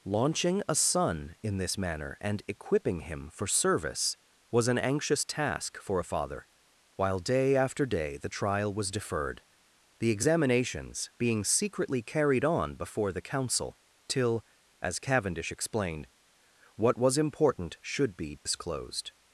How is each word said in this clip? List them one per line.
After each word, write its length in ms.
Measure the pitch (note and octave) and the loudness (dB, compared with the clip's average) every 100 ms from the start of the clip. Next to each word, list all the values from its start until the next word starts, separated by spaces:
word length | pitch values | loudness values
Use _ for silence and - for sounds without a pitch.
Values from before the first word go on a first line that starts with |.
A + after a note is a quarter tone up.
Launching 580 | G2 G#2 C#3 D#3 F3 F#3+ - | 0 2 4 2 2 0 0
a 60 | |
son 640 | D#3 - F3+ D#3+ E2 D2 E2+ | 2 4 4 2 0 -6 -6
in 140 | A2 G2 | -2 0
this 200 | F2+ - | 0 0
manner 400 | F2+ D#2 C#2+ - | -2 -2 -6 -6
and 220 | G#2 G#2 - | -4 -4 -4
equipping 540 | G#2 - G#3 B2 F2 | -10 0 0 2 -2
him 280 | D2+ D2 C#2+ | -6 -10 -10
for 160 | - | -6
service 720 | G2+ - F#3+ E3+ D2+ A#1+ - - _ _ _ | 0 2 4 2 0 -2 -4 -4 _ _ _
was 180 | A#2 A#2 | 2 4
an 120 | A#2+ | 2
anxious 440 | A2 D3 - D3 | 2 0 0 0
task 540 | - - C#3+ D#2 - - | 0 -2 -2 -2 -6 -10
for 220 | - F#2 | -2 -2
a 100 | E2+ | 0
father, 380 | E2 C#2+ C2+ - _ _ _ _ | -4 -4 -8 -14 _ _ _ _
while 240 | - F#2+ F#2+ | -2 0 0
day 360 | F2+ B2+ C3+ | 2 2 4
after 300 | C3+ C3 - | 4 2 0
day 320 | C3+ G2 D2+ C#2+ | 0 0 -2 -4
the 120 | G#2 | -8
trial 440 | - G#2 G2+ G#2 | -2 0 2 0
was 160 | G2+ G2 | 0 -2
deferred, 540 | G2+ - E2 C#2 B1 _ _ _ _ _ _ | -4 -4 -2 -2 -6 _ _ _ _ _ _
the 100 | A2+ | 0
examinations 1000 | G2+ C3+ E3 C#3 B2 B2 D#2 B1+ A1+ - _ | 2 2 4 4 2 0 -6 -10 -10 -10 _
being 240 | A#2+ A2 | 0 2
secretly 580 | G2 - G#3 - - C3 | 2 2 0 -2 -2 -2
carried 420 | - D#3 D3 B2+ | -2 0 4 4
on 300 | C#3 D#3 D2+ | 2 0 -2
before 380 | C#2+ F2 - G2+ | -6 -6 -2 -2
the 100 | F2+ | -2
Council 560 | - C#3 B2 - C2 - _ _ - | -4 -4 -2 -2 -2 -10 _ _ -6
till, 360 | C#3 A#2+ A#2 _ _ _ _ | 0 0 0 _ _ _ _
as 160 | - F2 | -6 -4
Cavendish 540 | - C3 G2 D#2+ - | 0 0 2 -4 -6
explained, 560 | - - A2+ F#2 D#2 C#2 _ _ _ _ _ - - | -6 -4 -2 -2 -4 -10 _ _ _ _ _ -20 2
what 220 | A2+ A#2 | 2 4
was 200 | B2+ C3+ | 2 4
important 580 | D#3 - D3 - E2+ - | 0 4 2 4 -8 -8
should 340 | - - C3+ F2 | -8 -2 -2 -2
be 180 | D#2 | -8
disclosed. 760 | D2 - - F2 D2 B1 - - _ _ | -8 -6 -6 -4 -6 -6 -10 -10 _ _